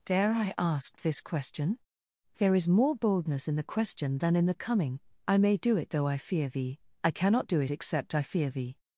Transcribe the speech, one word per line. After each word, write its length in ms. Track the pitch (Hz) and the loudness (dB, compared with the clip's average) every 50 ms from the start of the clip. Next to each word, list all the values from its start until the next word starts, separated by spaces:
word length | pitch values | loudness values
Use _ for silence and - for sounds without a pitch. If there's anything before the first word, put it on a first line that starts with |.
| _ | _
Dare 280 | - 185 185 202 214 226 | 0 0 2 2 2 0
I 200 | 226 214 190 - | 0 -2 -2 -2
ask 440 | - 180 170 156 143 - - - - | 0 0 0 0 0 -2 -4 -6 -4
this 200 | - 165 151 - | -4 -2 -2 -2
question? 560 | - - 170 147 135 - - - 143 165 233 - _ _ _ _ _ _ _ _ _ _ _ | -6 -4 -4 -4 -4 -4 -4 -2 -2 -2 -2 -4 _ _ _ _ _ _ _ _ _ _ _
There 180 | - 208 190 190 | 0 2 4 4
is 120 | 185 165 | 4 4
more 280 | 175 175 208 254 294 311 | 4 4 4 4 2 2
boldness 520 | - - 214 196 185 160 160 143 139 - | 0 0 2 2 2 0 -2 -2 -2 -2
in 80 | - 147 | -2 -2
the 80 | 151 151 | -2 -4
question 540 | - - 220 226 - - - 147 135 135 | -4 -2 -2 -2 -2 -2 -2 -2 -2 -2
than 180 | 139 170 170 170 | 0 2 2 2
in 120 | 175 175 | 4 2
the 60 | 180 180 | 2 0
coming; 460 | _ - - 240 214 160 127 131 139 _ - - _ _ | _ -4 -2 0 0 0 -2 -4 -8 _ -20 -20 _ _
I 100 | - 196 | 0 2
may 200 | 202 202 202 208 | 4 4 4 2
do 200 | 185 - 240 226 | 0 0 0 0
it 140 | 180 - _ | 0 -2 _
though 160 | - 147 143 | -2 0 0
I 100 | 143 139 | 0 -2
fear 320 | 139 - - 190 160 147 135 | -4 -4 -4 -2 -2 -2 -2
thee; 300 | - 135 131 127 135 _ - - - _ - | -4 -4 -4 -4 -6 _ -16 -20 -14 _ -2
I 80 | 170 | -2
cannot 380 | 156 - 180 196 214 254 - | 0 2 2 2 2 2 0
do 120 | - 190 151 | 0 0 0
it 120 | 139 127 | 0 0
except 440 | 143 - - - - 147 - _ - | -2 -4 -2 -2 -2 -2 -2 _ -4
I 80 | 151 | -4
fear 260 | 139 - - 180 151 135 | -4 -2 -2 -2 -2 -2
thee. 300 | 131 135 123 123 135 _ _ _ _ | -2 -4 -6 -6 -10 _ _ _ _